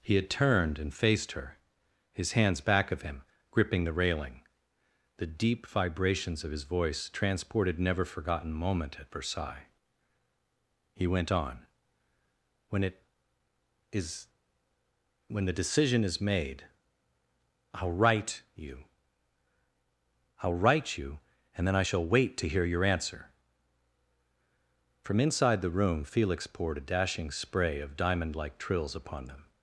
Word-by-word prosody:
He 105 - +2
had 95 -1 +2
turned 95 - +3
and 75 -2 -7
faced 110 -3 +3
her, - - -10 0.5
his - - -2
hands 100 -6 +4
back 100 -2 +4
of - - -4
him, 70 -1 -9 0.3
gripping 90 -2 +3
the 85 -1 -2
railing. 75 -8 0 0.8
The 85 - -5
deep 115 +9 -1
vibrations 90 -1 -1
of 80 - -7
his 75 -1 -6
voice 80 0 -1
transported 95 -2 -1
never 90 0 +2
forgotten 85 -2 -4
moment 85 -2 -3
at - - -18
Versailles. - - -6 1.3
He 90 - -2
went 90 -1 0
on: 65 -10 -2 1.0
"When 100 -1 0
it 95 0 -4 0.9
is 90 -6 -5 1.0
when 100 -2 -2
the 90 - 0
decision 125 - +3
is 90 -5 -1
made, 90 -10 -1 1.1
I'll 95 -3 -3
write 110 +3 +3
you. 65 -5 -14 1.6
I'll 85 -1 0
write 125 - +4
you, 70 +2 -9 0.4
and 85 - -1
then 95 - +3
I 95 - +5
shall 85 -2 +1
wait 120 +6 +4
to - - -1
hear 90 -3 +1
your 85 +2 +1
answer!" 95 -3 0 1.7
From 100 +2 0
inside 125 -7 +4
the 90 -2 -1
room 85 -5 +1
Felix 95 -1 0
poured 80 -3 -5
a 65 - -14
dashing 90 -5 -1
spray 80 -2 -1
of 70 0 -11
diamond 85 -3 0
like 75 -1 -7
trills - - -2
upon 65 - -10
them. 65 +3 -18
90 Hz, 135 wpm, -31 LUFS, 80-100 Hz, 1.7 s, I